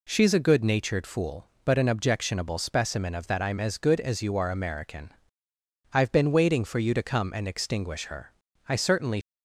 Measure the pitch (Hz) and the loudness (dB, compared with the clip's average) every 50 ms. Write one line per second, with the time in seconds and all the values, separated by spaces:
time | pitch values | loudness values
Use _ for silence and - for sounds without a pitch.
0 | _ - - - 214 202 196 180 131 165 156 131 110 110 107 107 - - 110 92 | _ -2 4 4 6 6 6 4 6 6 4 6 6 2 2 2 0 -2 -4 -4
1 | - - - - 90 76 71 85 - _ _ _ _ 139 131 135 131 123 117 107 | -4 -4 -6 -4 -4 -4 -6 -10 -14 _ _ _ _ 2 2 4 4 2 0 2
2 | - 131 113 - - - 110 95 87 85 82 82 - - - 127 113 - - 110 | 2 0 0 0 -2 -4 -2 -2 -2 -2 -4 -4 -6 -2 0 0 0 0 -2 -4
3 | 95 87 85 87 85 - 101 92 98 101 101 95 107 110 - - - 151 156 160 | -4 -2 -4 -6 -4 -4 -2 -2 0 -2 -2 -2 -4 -4 -4 0 2 2 2 2
4 | - 135 117 - 110 104 98 98 92 90 92 95 95 85 78 76 78 - - 76 | 2 -4 -4 -2 -2 -2 0 0 0 -2 -2 -2 -4 -4 -4 -8 -10 -12 -12 -14
5 | 73 - - _ _ _ _ _ _ _ _ _ _ _ _ _ _ _ - 135 | -14 -16 -20 _ _ _ _ _ _ _ _ _ _ _ _ _ _ _ 0 0
6 | 135 117 - 151 143 147 143 160 165 170 165 127 104 - - 120 110 113 120 120 | 0 4 4 2 2 4 4 4 4 4 2 2 0 -2 -2 0 0 2 0 0
7 | 107 - - 120 98 92 - 107 104 95 92 - - - 117 107 95 87 78 - | -2 -2 -2 -2 -2 -2 -4 -4 -6 -4 -4 -6 -6 -4 -4 -4 -4 -6 -6 -8
8 | - - 78 67 62 - _ _ _ _ _ _ _ - 135 - - - 185 180 | -8 -10 -10 -12 -12 -16 _ _ _ _ _ _ _ -4 -4 -2 2 0 0 0
9 | 143 127 110 104 - _ _ _ | 0 -2 -4 -4 -6 _ _ _